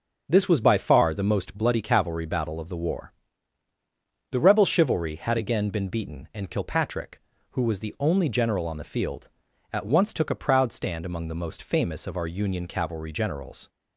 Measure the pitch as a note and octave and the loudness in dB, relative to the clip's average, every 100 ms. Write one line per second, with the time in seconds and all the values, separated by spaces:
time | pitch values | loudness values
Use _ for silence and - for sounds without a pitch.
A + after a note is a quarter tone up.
0 | _ _ - - - D3 A#2 G#2 - B2+ | _ _ 2 2 4 4 6 4 6 6
1 | E2 D#2+ G2 G#2 - G2+ A2+ A#2 - A2+ | 6 2 2 0 -2 -2 0 0 2 2
2 | F2 E2 D#2+ F2 D#2+ D#2+ E2 F2 E2+ D2 | 2 -4 -2 -4 -2 -6 -6 -4 -4 -4
3 | - _ _ _ _ _ _ _ _ _ | -8 _ _ _ _ _ _ _ _ _
4 | _ _ _ B2+ D#3+ G3+ G3 - D3 F#2+ | _ _ _ 4 6 6 4 4 2 2
5 | E2 D#2 - A#2 G2+ A2+ G#2 G2+ F#2+ A2+ | 0 -4 -2 -2 0 0 0 0 -2 -2
6 | - C2+ D2+ G#2+ G2 G#2 - E3 D3+ - | -4 -10 -12 -10 -6 -6 -2 -2 -2 -6
7 | D2+ - _ _ _ - A#2 G2 G#2+ - | -8 -16 _ _ _ -2 -2 -2 -6 -2
8 | C#3+ F#3+ E3 A#2+ A#2 G2 E2 D#2 D2+ B2+ | 0 2 0 0 0 0 -2 -6 -6 -4
9 | E2+ C#2 - _ _ _ _ G#2+ G#2 C#3+ | -4 -4 -14 _ _ _ _ -8 0 2
10 | G#3 - D3+ C3+ - C3 B2+ - G#2 E2 | 2 -2 -2 -2 2 2 2 -2 -4 -4
11 | F2+ E2+ E2 D#2+ E2+ - - D#3+ G2+ D#2 | -4 -4 -4 -4 -6 -8 -4 -2 0 -2
12 | - F2 E2+ F2+ G2+ F#2 F2 - E2 E2 | -4 -4 -4 -2 -2 -2 -4 -4 -4 -4
13 | D#2+ D#2 G#2+ D2 C2 - - _ _ | -8 -4 -4 -4 -10 -12 -16 _ _